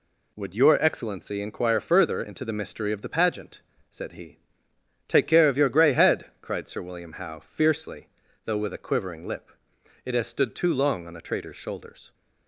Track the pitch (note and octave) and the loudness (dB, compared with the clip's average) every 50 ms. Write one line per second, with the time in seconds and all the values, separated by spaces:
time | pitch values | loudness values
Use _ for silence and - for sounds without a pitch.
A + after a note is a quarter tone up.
0 | _ _ _ _ _ _ _ G#2+ G2+ F#2 F2 A2 C3 D3+ D3+ - D3+ D#3 - - | _ _ _ _ _ _ _ -8 -8 -6 2 6 6 6 6 6 2 0 0 0
1 | A#2+ A2 G2+ F2+ - - G#2 G2+ G2+ G#2+ - - A#2+ A#2 A2+ G#2+ - - E3+ F#3+ | -6 -6 -6 -6 -6 -4 -4 -4 -4 -4 -2 0 2 2 2 2 2 4 4 4
2 | F3+ G#2+ F#2+ F#2+ - - G2+ - B2+ A2 G#2+ G#2+ G2+ - - - A2 G#2 G#2+ G2+ | 4 4 0 -4 -4 -6 -8 -6 -6 -4 -2 -4 -4 -6 -6 -4 -2 -2 -2 -4
3 | G#2+ A2+ - D#3+ F3 F3 - G#2 E2 - - - _ _ _ _ _ _ - - | -6 -6 0 0 0 0 0 -4 -14 -14 -18 -20 _ _ _ _ _ _ -10 -8
4 | F#2+ D#2+ E2 F2 F2 D#2 - _ _ _ _ _ _ _ _ _ _ _ _ _ | -8 -8 -8 -12 -14 -14 -16 _ _ _ _ _ _ _ _ _ _ _ _ _
5 | _ - - D3+ B2+ - D#3+ E3 D#3+ D3 B2+ C3+ D3 C3 A#2+ D3+ E3 D3+ B2 C3+ | _ 2 2 2 4 6 6 6 6 6 4 2 2 4 4 4 4 4 6 4
6 | F3+ F3+ B2 F#2 - - _ _ - - G#2 F2+ E2 - - G#2 F2+ F2 F2+ F2 | 4 4 4 0 -4 -20 _ _ -8 -6 -4 -4 -4 -6 -8 -8 -6 -6 -8 -10
7 | F2 E2 E2+ - F#2 E2 D#2+ D#2 - - - - D#3 D#3 D3+ - - - D#2+ D2+ | -10 -12 -10 -10 -8 -8 -10 -12 -14 -16 -2 2 2 2 2 2 -4 -10 -12 -12
8 | - _ _ _ _ _ _ _ _ - A2 G#2 G#2 G2+ F2+ - - - C#3+ B2 | -14 _ _ _ _ _ _ _ _ -2 -2 0 0 -2 -4 -8 -4 -2 -2 0
9 | F#2+ F#2 E2+ D#2+ E2+ G2+ G#2+ - _ _ _ _ _ _ _ _ _ _ _ _ | 0 -4 -8 -8 -6 -6 -8 -8 _ _ _ _ _ _ _ _ _ _ _ _
10 | _ B2+ A#2+ A#2+ G#2+ - - - C#3 A2+ - - - F3 D#3 B2+ C#3 C#3+ A#2 F2+ | _ -2 -2 0 -2 -2 0 0 -2 -2 0 0 0 2 2 2 2 2 0 -2
11 | E2+ E2+ E2+ E2+ - - A#2 G2+ E2 E2 D2 - - A2 G2+ F2 - - - - | -6 -8 -12 -12 -6 -4 -4 -4 -4 -8 -12 -8 -6 -6 -6 -6 -10 -14 -16 -18
12 | - - _ _ _ _ _ _ _ | -20 -20 _ _ _ _ _ _ _